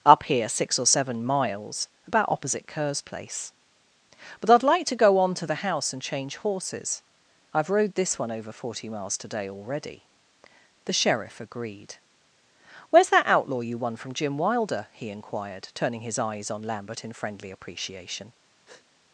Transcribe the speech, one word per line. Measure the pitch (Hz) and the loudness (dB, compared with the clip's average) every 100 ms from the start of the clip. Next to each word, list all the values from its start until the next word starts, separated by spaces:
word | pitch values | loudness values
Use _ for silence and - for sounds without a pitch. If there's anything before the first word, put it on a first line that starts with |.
"Up | 147 151 | 12 10
here | - 131 110 | 8 0 0
six | - 160 - | -4 -2 0
or | 123 | 2
seven | 151 135 117 | 2 0 -4
miles, | 120 139 120 101 107 - - _ - | 0 0 0 -2 -8 -8 -10 _ -2
about | 220 - | 0 2
opposite | - 139 - | -2 -4 -6
Kerr's | - - 147 143 | -6 -4 -4 -4
place. | - 90 104 - - _ _ _ _ _ _ - - - | -8 -12 -10 -12 -12 _ _ _ _ _ _ -20 -20 -4
But | 196 | 6
I'd | 240 | 8
like | 262 349 - | 8 4 2
to | |
go | 240 214 190 | 4 6 6
on | 185 | 4
to | 180 160 | 0 -4
the | 151 | -2
house | 202 160 - | -2 -2 -2
and | 131 | -6
change | - 143 135 - | -6 -6 -6 -4
horses; | 214 190 - 110 - - _ _ _ _ _ | -4 -4 -6 -8 -8 -8 _ _ _ _ _
I've | 156 156 | -2 2
rode | 208 214 | 2 2
this | - 185 - | 0 -2 -2
one | 117 | -4
over | 113 110 | -4 -8
forty | - 123 110 113 | -10 -8 -8 -10
miles | 107 98 | -8 -6
today | - 110 113 98 | -8 -6 -6 -6
already." | 98 104 147 - 78 _ _ _ _ - _ _ _ | -8 -8 -8 -8 -16 _ _ _ _ -20 _ _ _
The | - | -4
sheriff | 190 214 123 95 - | 0 2 2 -2 -12
agreed. | 117 123 117 101 113 - _ _ _ _ _ _ - - - | -12 -8 -8 -8 -16 -20 _ _ _ _ _ _ -20 -20 6
"Where's | 320 370 | 6 8
that | 370 220 | 4 6
outlaw | 180 131 127 | 4 4 -4
you | 117 117 | -4 -4
won | 120 | -4
from | 113 131 | -6 -10
Jim | 131 147 143 | -4 -2 0
Wilder?" | 180 240 214 107 - | 0 0 -2 -4 -8
he | - 117 | -12 -10
inquired, | 104 - 110 101 95 - | -10 -8 -8 -6 -10 -12
turning | - 143 117 | -4 -4 -4
his | 117 113 | -6 -4
eyes | 110 107 104 | -4 -4 -8
on | 107 | -6
Lambert | 110 107 98 113 | -6 -6 -8 -12
in | 110 | -12
friendly | 104 110 101 98 | -8 -8 -8 -14
appreciation. | 95 - 87 - 92 90 - 101 _ _ _ _ - _ _ _ | -14 -14 -10 -10 -12 -12 -12 -12 _ _ _ _ -20 _ _ _